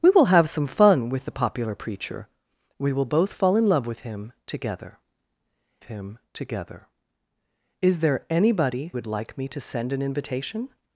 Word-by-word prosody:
We 345 - +9
will 370 -6 +8
have 170 -5 +6
some 150 -2 -2
fun 150 - +6
with 130 +1 -4
the - - -7
popular 120 -3 -3
preacher 100 -3 -8 0.5
we 140 0 +1
will 135 0 0
both 160 +9 +1
fall 190 -1 +2
in 225 0 +4
love 155 - +3
with 115 -1 -7
him 110 -1 -10
together - - -7 0.9
him 105 0 -11
together. - - -9 0.9
"Is 185 -2 +3
there 145 -5 +1
anybody 165 - +1
would 120 - -5
like 110 0 -6
me 135 0 -5
to 145 +1 -8
send 125 +1 -5
an 135 - -2
invitation? 140 - -4
135 Hz, 165 wpm, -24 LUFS, 120-175 Hz, 0.9 s, We